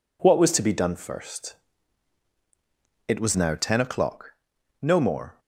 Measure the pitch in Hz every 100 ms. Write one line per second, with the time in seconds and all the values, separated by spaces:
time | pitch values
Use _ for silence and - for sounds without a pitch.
0 | _ _ 185 160 165 - 107 90 87 85
1 | - - - - - - _ _ _ _
2 | _ _ _ _ _ _ _ _ _ _
3 | - 107 110 95 82 78 - 110 127 -
4 | 76 - - _ _ _ _ _ 143 180
5 | 113 69 65 -